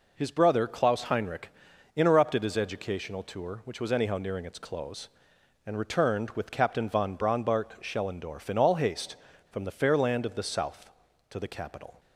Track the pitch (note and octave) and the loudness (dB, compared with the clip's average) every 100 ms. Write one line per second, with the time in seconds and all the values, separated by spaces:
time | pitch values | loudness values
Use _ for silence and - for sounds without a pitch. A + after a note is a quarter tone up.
0 | _ - C#3+ - E3+ B2+ A2+ - B2 A#2+ | _ -6 -4 4 6 6 0 2 2 2
1 | - A#2+ G2 E2 - - - - _ D3+ | 0 0 0 -8 -12 -20 -20 -20 _ 2
2 | E3+ D#3 D3 B2 G#2+ G#2+ G2+ G2 - F#2+ | 6 8 6 2 0 0 -2 -4 -4 -4
3 | - F#2+ - G2 F2 G#2 B2+ A#2+ A#2 B2 | -4 -10 -10 -10 -8 -10 -12 -6 0 2
4 | G#2+ F#2+ F#2+ F#2+ F2 - - F2 C#2+ F#2 | 2 0 -2 -6 -8 -14 -10 -8 -8 -12
5 | - _ _ _ _ _ - G#2 A2 - | -16 _ _ _ _ _ -8 -6 -2 2
6 | C#3+ G#2 A2+ - - - A#2+ - A2 G#2+ | 2 2 -2 -6 -6 2 2 2 0 0
7 | G2 F#2 G#2+ A#2+ A2+ A2 G#2+ - - A2 | 0 0 0 2 2 0 -2 -12 -8 -4
8 | G2 F2 E2 D2 - G2+ D3 F3 B2 E2 | -4 -6 -10 -10 -4 2 4 4 0 -2
9 | - - - - _ G#2 F#2+ - C#3 D3 | -10 -14 -20 -20 _ -8 -8 0 2 4
10 | B2+ A#2+ A2+ G2+ - - D2 - - _ | 2 0 -2 -6 -4 -2 -4 -8 -20 _
11 | _ _ _ - G2+ - D#2 - - - | _ _ _ -8 -8 -8 -10 -12 -16 -20
12 | _ | _